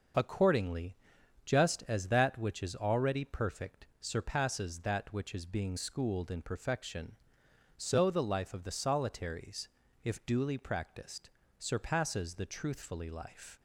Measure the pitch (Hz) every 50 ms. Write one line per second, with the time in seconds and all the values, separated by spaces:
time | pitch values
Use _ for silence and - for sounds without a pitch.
0 | _ _ - 131 127 - - - 190 190 160 117 95 87 85 85 85 92 - _
1 | - - - - - _ _ - _ - 135 135 165 170 - - - - 113 101
2 | 92 92 117 123 127 135 - 120 110 107 - - 98 87 - - 104 104 110 123
3 | 131 135 135 139 139 - - - 117 110 - - 92 95 - _ - - _ _
4 | - - - 117 - - - 147 139 131 - - 101 87 82 85 85 104 101 98
5 | - - - 101 95 - - 92 85 85 98 104 98 95 92 90 - - - 139
6 | 135 113 98 92 87 - 92 82 - - 92 - - 131 127 - - - - 85
7 | 82 82 - _ - _ _ _ _ _ _ _ _ _ _ - - - - 131
8 | 180 190 170 175 135 104 98 95 95 - - 95 90 95 - - - 135 139 147
9 | 135 110 - - 90 85 82 87 - 104 101 - - - _ _ _ _ _ _
10 | - 117 107 - _ - 120 123 135 143 139 127 - - 110 87 80 - _ -
11 | - - - - - - _ _ _ _ _ _ - - 120 113 - - 156 165
12 | 160 - - 104 87 85 87 95 95 - - - - 151 139 - - - 90 85
13 | 85 80 80 80 - - - - - - - _